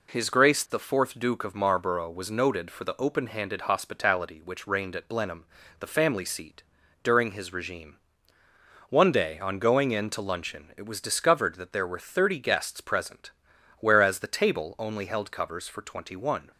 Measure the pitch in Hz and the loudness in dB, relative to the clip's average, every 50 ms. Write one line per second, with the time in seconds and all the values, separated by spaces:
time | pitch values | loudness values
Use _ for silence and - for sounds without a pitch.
0 | _ - - 120 113 - - 127 135 151 147 - - _ - 113 - - 139 135 | _ -6 -4 -4 -4 2 4 6 6 6 6 4 -2 _ -6 -8 -4 0 0 0
1 | 131 - - 120 117 123 120 - - 104 92 104 98 98 95 92 87 92 87 87 | 0 0 -2 -2 -2 -2 0 0 -4 -6 -2 0 2 2 2 2 0 0 -2 -2
2 | 82 82 85 90 92 101 107 113 131 139 117 90 85 87 - - - - - - | -2 -6 -8 -8 -8 -4 0 2 2 2 2 0 -6 -8 -12 -8 -6 -6 -4 -2
3 | 131 147 - 151 131 110 104 107 101 95 101 95 - - 98 - - - - - | -2 -2 0 -2 -4 -4 -6 -6 -4 -4 -6 -4 0 -2 -2 -2 -2 -12 -8 0
4 | - 104 95 90 87 - 82 78 80 87 92 - - 104 98 98 98 92 90 87 | 2 2 2 2 0 -6 -10 -16 -10 -10 -10 -10 -4 -2 -2 -2 -2 -4 -8 -10
5 | - _ 117 113 107 92 85 85 - _ _ - - - - _ - - - 156 | -10 _ -4 -4 -4 -4 -6 -12 -16 _ _ -20 -20 -20 -14 _ -12 -2 2 2
6 | 156 160 123 98 90 - - - 80 76 _ - _ _ _ _ _ _ _ _ | 4 4 2 0 -4 -6 -8 -10 -10 -16 _ -20 _ _ _ _ _ _ _ _
7 | _ 120 120 120 117 110 98 104 95 90 90 90 85 90 90 85 80 76 73 _ | _ 4 4 4 4 2 -4 -8 -10 -8 -8 -8 -8 -8 -10 -12 -14 -18 -20 _
8 | _ _ _ _ _ _ _ _ _ _ _ _ _ _ - - - _ 123 147 | _ _ _ _ _ _ _ _ _ _ _ _ _ _ -20 -20 -10 _ 4 6
9 | 185 190 135 113 85 78 78 78 98 95 98 95 113 113 123 135 139 131 113 104 | 6 6 6 4 2 2 -4 -6 -6 -6 -4 2 4 4 4 6 4 2 0 -2
10 | 107 107 - - 101 98 92 87 78 - - 73 71 - - - 101 110 110 98 | -2 -4 -6 -6 -4 -4 -4 -4 -4 -10 -12 -12 -18 -18 -18 -16 -12 -10 -10 -8
11 | - 110 - - - 160 165 135 113 87 80 92 90 - - 101 95 90 90 87 | -4 -4 -4 2 4 4 4 6 4 -2 -2 -6 -14 -6 -2 -2 -2 -2 -4 -10
12 | - - - 185 185 202 190 139 117 117 104 - - - - - - - 107 92 | -10 -4 0 0 2 2 0 -2 0 0 0 0 -2 -8 -10 -14 -6 -2 -2 -2
13 | 85 - - _ - - _ _ _ _ _ _ _ _ - _ - 110 107 107 | -2 -4 -14 _ -20 -20 _ _ _ _ _ _ _ _ -16 _ 4 6 8 8
14 | 101 95 92 - - - - - 208 208 - - 78 85 - - 110 110 110 104 | 8 6 2 -2 -6 -8 -2 2 2 2 2 0 -4 -8 -8 -8 -6 -6 -4 -6
15 | 98 95 110 107 104 - - - 87 - 82 90 - - - 107 - - - 92 | -6 -4 -4 -4 -4 -6 -4 -6 -6 -4 -4 -10 -10 -10 -12 -12 -12 -10 -12 -12
16 | 85 - 92 92 110 147 135 87 71 69 _ | -12 -10 -12 -6 -4 -2 -2 -4 -6 -12 _